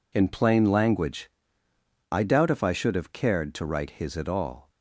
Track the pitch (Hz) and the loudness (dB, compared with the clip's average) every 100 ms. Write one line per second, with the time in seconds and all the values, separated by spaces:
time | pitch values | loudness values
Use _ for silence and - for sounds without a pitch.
0 | _ 104 95 - 117 113 107 104 113 95 | _ 0 0 2 2 4 4 4 2 0
1 | 76 - - _ _ _ _ _ _ _ | -2 -6 -18 _ _ _ _ _ _ _
2 | _ 90 104 135 165 143 95 90 117 92 | _ -4 2 2 2 0 -2 0 -2 -2
3 | 80 - 123 90 76 - 80 76 73 - | -6 -4 -2 0 -4 -8 -4 -4 -6 -8
4 | 78 82 78 95 73 64 _ _ | -8 -6 -4 -4 -6 -10 _ _